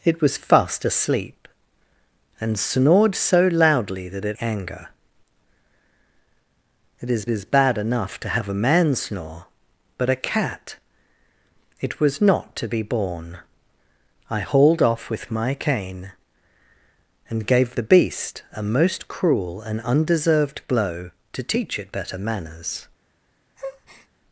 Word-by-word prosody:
It 165 -2 +2
was 145 -4 +3
fast - - +3
asleep, - - -1 0.9
and 110 -1 -2
snored 170 - +4
so 180 -1 +4
loudly 125 - +2
that 100 +2 -8
it 105 0 -3
anger. 110 -6 -5 2.1
It 120 - -6
is 110 -4 -1
is 105 -4 -2
bad 130 0 +3
enough 110 -2 -3
to - - -6
have 110 -4 -2
a 100 - -3
man 145 - +3
snore, 80 -6 -7 0.5
but 125 0 0
a 130 - +3
cat! 130 - -4 1.0
It - - -5
was 145 -2 +1
not 200 -4 +2
to 115 - -4
be 115 -1 -2
borne. 90 -6 -5 0.9
I 110 - -1
hauled 145 - +4
off 115 0 +1
with 110 - -6
my 115 +4 -2
cane 95 - -4 1.2
and 110 -2 -4
gave 125 0 +2
the 120 - -2
beast 180 +11 +3
a 110 - -7
most 140 - +1
cruel 95 - -1
and 110 0 -5
undeserved 150 +3 +1
blow 90 - -2 0.2
to - - -6
teach - - -2
it - - -11
better 95 - -6
manners. 90 -6 -6
115 Hz, 125 wpm, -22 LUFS, 100-145 Hz, 2.1 s, snored